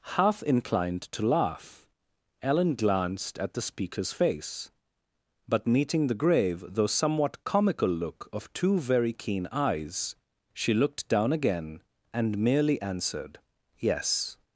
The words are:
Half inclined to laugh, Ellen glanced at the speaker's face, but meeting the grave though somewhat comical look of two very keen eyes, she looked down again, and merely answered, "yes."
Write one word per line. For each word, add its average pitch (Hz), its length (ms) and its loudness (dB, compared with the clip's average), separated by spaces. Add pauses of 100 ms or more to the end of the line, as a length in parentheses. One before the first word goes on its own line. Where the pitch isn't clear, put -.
Half 208 400 0
inclined 90 600 0 (100)
to 107 140 -2
laugh, 123 600 -2 (540)
Ellen 151 340 2
glanced 95 640 0
at 95 160 -6
the 120 80 -4
speaker's - 500 -6
face, - 600 -2 (760)
but 113 200 0
meeting 143 400 2
the 117 100 0
grave 104 500 2
though 104 200 2
somewhat 151 560 0
comical 202 460 2
look 85 440 -4
of - 180 -8
two 190 280 2
very 120 340 2
keen 95 380 -2
eyes, 90 640 -2 (380)
she - 200 0
looked 123 340 0
down 113 240 4
again, 90 520 -2 (300)
and 110 260 0
merely 143 420 2
answered, 87 580 -6 (380)
"yes." - 600 -2 (180)